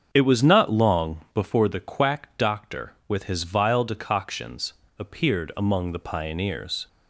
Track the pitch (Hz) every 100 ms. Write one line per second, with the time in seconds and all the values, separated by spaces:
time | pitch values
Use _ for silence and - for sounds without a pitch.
0 | _ 135 135 120 139 202 - 107 113 87
1 | 80 78 - - 98 120 107 90 - -
2 | 139 143 - - 110 107 _ 65 58 _
3 | _ 101 - 90 85 101 107 123 113 110
4 | - 101 - - 58 62 - _ _ -
5 | 101 - 160 95 78 - 101 98 90 85
6 | - 82 78 80 98 69 76 - - _